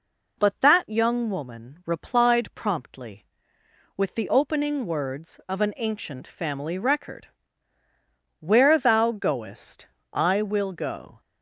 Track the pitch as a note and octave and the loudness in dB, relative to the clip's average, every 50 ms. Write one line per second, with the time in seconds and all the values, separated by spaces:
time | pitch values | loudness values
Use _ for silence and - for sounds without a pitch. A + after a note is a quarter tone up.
0 | _ _ _ _ _ _ _ _ G#3 G3+ _ _ - C#4+ E4 F4+ - - G#3+ A3 | _ _ _ _ _ _ _ _ 2 2 _ _ 6 6 6 6 2 -2 -2 0
1 | A3+ A#3 A#3+ A#3+ A#3+ A3 G3 E3 C3+ B2 A#2 A2+ A#2 A#2+ C#3+ F3 _ - E3+ - | 2 2 0 0 -2 -2 -2 -4 -4 -6 -10 -12 -14 -16 -18 -14 _ -4 -4 -4
2 | - - - A#3+ A#3+ A#3+ A#3+ A#3+ A3+ - _ - - - - - B2 _ - - | -4 0 2 4 4 4 4 2 0 -4 _ -6 -2 -2 -2 -2 -4 _ -14 -12
3 | B2+ A2+ G2+ G#2 _ _ _ _ _ _ _ _ _ _ _ _ _ _ _ - | -10 -10 -12 -14 _ _ _ _ _ _ _ _ _ _ _ _ _ _ _ -4
4 | G3 F#3+ _ - A3+ - G#3+ C4 D4 _ D#4 C#4+ D4 D4 D4 C#4+ A#3+ F3 E3 D3+ | -4 -2 _ -4 -2 2 2 2 2 _ -2 -2 -2 -2 -2 -4 -4 -2 -2 -2
5 | C#3 C3 C3 D3 E3 - - - _ - F#3+ F3+ G#3 G#3 G3+ - A#3 A3 G#3+ G#3 | -2 -4 -6 -8 -10 -16 -20 -20 _ -6 -2 -2 -2 -2 -2 -4 -4 -4 -4 -4
6 | - - C#3 C3 E3 - - - F3 D3+ C#3+ C#3 C#3+ D#3 F3 F#3 G3+ B3+ D4 D4 | -8 -10 -10 -10 -12 -14 -10 -6 -4 -4 -4 -4 -4 -4 -4 -2 0 0 0 0
7 | - - - - - _ _ _ _ _ _ _ _ _ _ _ _ _ _ _ | -4 -14 -14 -14 -16 _ _ _ _ _ _ _ _ _ _ _ _ _ _ _
8 | _ _ _ _ _ _ _ _ D#3+ D#3 G#3 A#3+ C4 C#4+ D#4+ D4+ - B3 A3 A3 | _ _ _ _ _ _ _ _ -2 2 4 6 6 6 4 4 4 2 4 4
9 | A3+ A#3 A3+ G3+ - E3+ C#3+ - A2 G2 G#2 - - - - - - _ _ _ | 2 0 -2 -2 -2 -2 -2 -2 -6 -10 -12 -14 -16 -18 -18 -20 -20 _ _ _
10 | _ _ - C3+ D#3 F3 F#3+ G#3 G#3+ G3 G#3 G3+ G3+ G3 F3+ - D#3 C3+ A2 D2 | _ _ -2 0 2 2 2 0 0 0 -2 -2 -2 -4 -4 -6 -6 -6 -6 -8
11 | B1 - - - _ _ _ _ | -12 -16 -20 -20 _ _ _ _